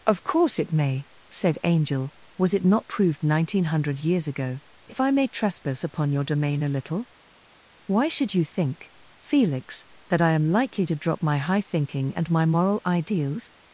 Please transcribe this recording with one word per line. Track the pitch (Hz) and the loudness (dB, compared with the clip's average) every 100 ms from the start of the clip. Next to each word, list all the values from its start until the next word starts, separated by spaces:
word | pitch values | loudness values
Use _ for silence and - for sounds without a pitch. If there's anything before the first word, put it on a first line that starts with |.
| - | 2
"Of | 196 | 0
course | - 320 349 - | 0 0 2 0
it | 147 | 0
may," | 156 143 131 - - - | 0 0 -2 -8 -20 -6
said | - 180 147 | 0 0 0
Angel. | 175 165 147 135 135 - - | 2 2 2 -2 -4 -10 -18
"Was | - 185 | -2 0
it | 196 | 4
not | 180 214 - | 4 2 0
proved | - 185 151 | 0 0 2
nineteen | 151 156 165 196 | 0 0 0 0
hundred | 165 156 147 139 | 0 0 -2 -4
years | 151 180 151 | -2 -2 -2
ago, | 139 131 131 - - - | -6 -6 -8 -14 -20 -16
if | - | -4
I | 269 | 0
may | 277 269 | 2 0
trespass | - 208 - 147 131 | 0 -2 -2 -4 -4
upon | 165 - 147 | -4 -2 0
your | 143 | 0
domain | 139 147 147 143 | 0 0 0 -2
a | 147 | -2
little? | 139 - 165 247 - - - _ - _ - - | -4 -4 -6 -6 -18 -20 -20 _ -20 _ -18 -2
Why | 196 311 | 0 0
should | - 269 | -2 0
you | 180 | 0
think, | 160 - 143 147 - - - - | 0 -2 -2 -4 -14 -20 -20 -20
Felix, | - 294 208 131 - - - - - | 0 2 4 0 -6 -10 -10 -20 -2
that | 165 | 2
I | 170 | 4
am | 160 156 | 4 4
likely | 196 247 - | 2 0 -2
to | 175 156 | -2 -2
drop | 170 - | -2 0
my | 156 143 | 0 0
high | 147 196 | 0 -2
thinking | - 165 143 139 135 | 0 -2 -2 -2 -4
and | 170 165 | -4 0
my | 165 | 2
moral | 160 165 185 208 | 2 2 2 0
ideals?" | 180 175 160 190 139 175 - - - | 0 -2 0 -2 -2 -6 -10 -20 -20